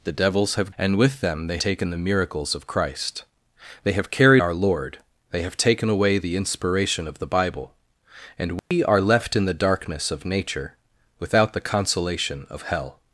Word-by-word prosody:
The - - -4
devils 100 +1 +1
have 100 -1 -2
and 95 +1 0
with 135 +3 +3
them 80 -2 -3
they 85 0 -4
taken 95 -1 -1
the 85 - -6
miracles 90 -5 -1
of - - -14
Christ. - - -3 0.6
They 100 - +2
have 100 -1 -3
carried 135 -1 +8
our 85 -8 +3
Lord. 95 +3 -1 0.3
They 85 -1 -3
have 90 - -7
taken 115 -2 +3
away 100 -1 +3
the 90 -2 -4
inspiration 95 -2 -1
of 75 -1 -12
the - - -7
Bible, 90 -1 -2 0.7
and 85 -1 -4
we 170 - -1
are 100 -2 +4
left 115 +3 +3
in 100 -3 +2
the 90 - 0
darkness 95 +2 -1
of - - -8
nature 95 0 -4 0.5
without 110 0 +3
the - - -4
consolation 85 -8 -2
of - - -12
hell. - - -6
95 Hz, 185 wpm, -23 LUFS, 90-100 Hz, 0.7 s, carried